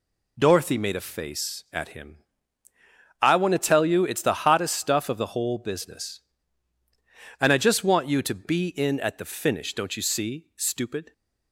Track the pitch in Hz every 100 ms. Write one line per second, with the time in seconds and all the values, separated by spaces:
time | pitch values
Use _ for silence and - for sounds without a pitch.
0 | _ _ _ - 143 170 - 120 104 90
1 | - - 76 73 - - _ 82 76 80
2 | 73 76 _ _ _ _ _ _ _ _
3 | _ _ 123 170 196 170 - 156 160 175
4 | 170 120 127 110 151 165 170 - - 139
5 | - 110 107 123 120 120 110 95 - -
6 | - - _ _ _ _ _ _ _ _
7 | _ _ - - 135 139 214 220 185 180
8 | 135 143 - 98 - 170 180 - 143 139
9 | 110 - 98 - 160 92 - - 98 -
10 | - - 110 143 _ - - - 120 151
11 | 165 _ _ _ _